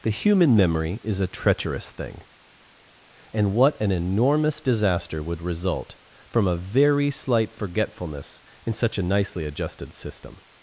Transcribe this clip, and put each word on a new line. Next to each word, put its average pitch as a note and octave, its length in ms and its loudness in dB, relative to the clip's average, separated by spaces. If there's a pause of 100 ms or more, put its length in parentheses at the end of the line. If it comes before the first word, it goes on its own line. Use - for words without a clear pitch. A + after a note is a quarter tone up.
The A2 80 -4
human F3 460 4
memory E2+ 480 2
is G2 180 -2
a F#2 60 0
treacherous - 640 -2
thing, G#1+ 320 -10 (1120)
and G2+ 180 2
what C3 300 2
an G2+ 80 2
enormous A#2+ 720 0
disaster F#2+ 640 0
would E2 200 -4
result E2+ 540 -4 (340)
from G#2+ 160 2
a F2 100 2
very C#3+ 540 2
slight A#2 420 0
forgetfulness F2 880 -6 (240)
in A2+ 80 -2
such - 240 -2
a F#2+ 60 0
nicely F#2+ 420 0
adjusted D2 480 -6
system! - 480 -12 (220)